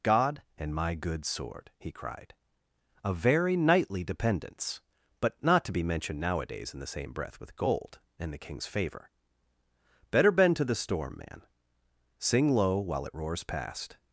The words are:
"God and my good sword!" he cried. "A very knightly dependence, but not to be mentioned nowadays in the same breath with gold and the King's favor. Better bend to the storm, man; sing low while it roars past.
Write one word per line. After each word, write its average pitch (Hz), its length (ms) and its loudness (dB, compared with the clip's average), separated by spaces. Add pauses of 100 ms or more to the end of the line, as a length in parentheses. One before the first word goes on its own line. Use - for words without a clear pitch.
"God 127 380 4 (160)
and 76 160 -4
my 82 220 0
good 80 300 -4
sword!" - 540 -8
he 80 120 -10
cried. - 420 -12 (680)
"A 101 100 0
very 151 420 2
knightly 160 480 4
dependence, - 760 -4 (380)
but - 240 -2
not 170 220 4
to - 60 -6
be 87 120 0
mentioned 82 360 -2
nowadays 64 540 -4
in 69 60 -12
the 69 80 -10
same 71 260 -8
breath - 260 -8
with - 160 -16
gold - 440 -2 (180)
and 80 160 -6
the 71 80 -12
King's - 240 -8
favor. - 460 -6 (1000)
Better 165 220 6
bend 180 260 6
to 147 80 2
the 120 100 0
storm, 78 460 -4
man; - 220 -16 (760)
sing 143 340 4
low 98 280 4
while 78 260 -4
it 69 120 -10
roars 80 280 -4
past. - 560 -8 (140)